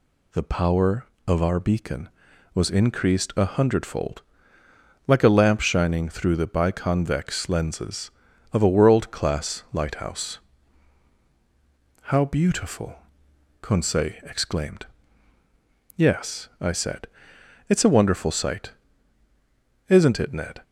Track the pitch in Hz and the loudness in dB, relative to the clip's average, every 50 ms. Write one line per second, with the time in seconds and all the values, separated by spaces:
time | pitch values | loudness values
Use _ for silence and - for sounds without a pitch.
0 | _ _ _ _ _ _ _ 82 73 _ - - 90 87 87 92 95 95 98 123 | _ _ _ _ _ _ _ -8 -6 _ -4 0 0 2 2 2 2 2 0 -2
1 | - _ _ _ _ - 90 82 85 85 87 87 92 104 107 110 _ - - 64 | -6 _ _ _ _ 0 0 2 2 0 0 0 0 0 -2 -2 _ -10 -10 -10
2 | 82 - _ _ _ _ _ _ _ _ _ 92 87 - 92 98 110 120 - - | -10 -14 _ _ _ _ _ _ _ _ _ -2 -2 2 2 2 2 2 0 0
3 | - 95 92 92 - - - - 98 92 - - 139 131 107 85 - - - - | 0 2 2 0 -2 -4 -2 -2 -2 0 0 -2 -2 0 0 -2 -4 -4 -8 -6
4 | 50 - - - _ _ _ _ _ _ _ _ _ _ _ _ _ _ _ _ | -6 -6 -10 -14 _ _ _ _ _ _ _ _ _ _ _ _ _ _ _ _
5 | _ - 135 127 - 117 104 104 107 107 107 107 - - - 90 85 85 85 82 | _ 0 2 6 6 6 6 6 6 4 2 2 -2 0 0 0 0 2 0 -2
6 | 82 80 - - - 92 85 80 82 76 - 85 85 92 95 - - 92 87 90 | -4 -6 -6 -2 0 0 0 0 -2 -2 -2 -2 -2 -2 -2 -4 -4 -2 -2 0
7 | 85 80 76 69 - - - - - - 90 85 80 80 76 - 57 - - - | 0 -2 -4 -4 -4 -8 -8 -8 -4 -2 -2 -2 -2 -4 -6 -8 -10 -10 -10 -12
8 | - - _ _ _ _ _ _ _ - - 110 107 95 92 101 104 113 110 110 | -14 -14 _ _ _ _ _ _ _ -6 0 2 4 4 6 8 8 8 8 6
9 | - - - - - 78 73 73 - - - - - _ - 80 76 73 - - | 2 -4 -10 -4 -2 -2 -2 -2 -6 -8 -10 -12 -12 _ -4 -4 -4 -4 -6 -10
10 | - - - - - - - - _ _ _ _ _ _ _ _ _ _ _ _ | -10 -10 -10 -10 -12 -12 -14 -18 _ _ _ _ _ _ _ _ _ _ _ _
11 | _ _ _ _ _ _ _ _ _ _ _ _ _ _ _ _ _ _ _ _ | _ _ _ _ _ _ _ _ _ _ _ _ _ _ _ _ _ _ _ _
12 | _ - - 139 143 139 - 143 165 180 - - - - - - - - - - | _ -2 0 0 0 0 0 0 0 0 0 -2 -6 -10 -10 -12 -12 -14 -14 -20
13 | _ _ _ _ _ _ _ _ _ _ _ _ - - 107 87 - - - 82 | _ _ _ _ _ _ _ _ _ _ _ _ -4 -2 0 0 0 0 -2 -2
14 | 76 78 - - - - - - - _ - 82 73 69 - - - - _ _ | -2 -4 -8 -14 -20 -14 -8 -8 -8 _ -4 -6 -6 -6 -10 -16 -18 -20 _ _
15 | _ _ _ _ _ _ _ _ _ _ _ _ _ _ _ _ _ _ _ - | _ _ _ _ _ _ _ _ _ _ _ _ _ _ _ _ _ _ _ 2
16 | 165 139 85 - - - - - - _ _ _ - 90 85 - - - - - | 2 2 2 0 -6 -12 -12 -14 -16 _ _ _ -4 -4 -2 -2 -6 -6 -8 -10
17 | - - _ - - - - - - - - _ _ _ 208 - - 220 151 110 | -14 -20 _ -20 -20 -20 -20 -20 -20 -20 -20 _ _ _ 0 2 4 4 6 6
18 | 101 98 92 - - 80 - - - 71 78 104 - - _ _ _ _ _ _ | 4 4 0 -2 -4 -4 -4 -4 -4 -6 -6 -8 -12 -18 _ _ _ _ _ _
19 | _ _ _ _ _ _ _ _ _ _ _ _ _ _ _ _ _ _ 185 185 | _ _ _ _ _ _ _ _ _ _ _ _ _ _ _ _ _ _ 6 6
20 | 165 135 110 - - - 69 78 78 - - - _ _ | 6 6 2 2 -4 -6 -6 -10 -10 -10 -16 -20 _ _